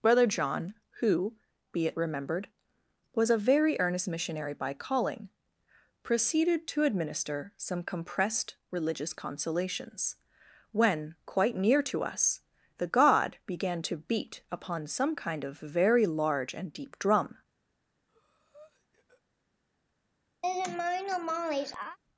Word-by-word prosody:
Brother 240 +2 +8
John, 185 -3 -1 0.3
who, 210 -1 +2 0.4
be 170 -2 0
it 160 - -1
remembered, 165 +2 -3 0.6
was 225 -1 +3
a 235 - +6
very 285 +8 +4
earnest 180 +1 +1
missionary 160 -4 -3
by 135 0 -4
calling, 225 - -2 0.7
proceeded 315 +8 +2
to 300 - +1
administer 165 - -1
some 175 -1 -4
compressed 190 +6 -1 0.2
religious 160 -3 -2
consolations, 165 +6 -3 0.6
when, 180 -9 +2
quite 195 +5 +2
near 240 +10 +5
to 275 - -2
us, - - +2 0.4
the - - -1
god - - +6
began 180 -3 -3
to 170 - -2
beat 220 +9 -4
upon 170 -3 -5
some 275 - 0
kind 160 -3 -4
of 140 +2 -8
very 195 +9 +4
large 155 -5 0
and 175 -2 -8
deep 280 -1 -11
drum. 210 +1 +2
180 Hz, 105 wpm, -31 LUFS, 160-230 Hz, 0.7 s, Brother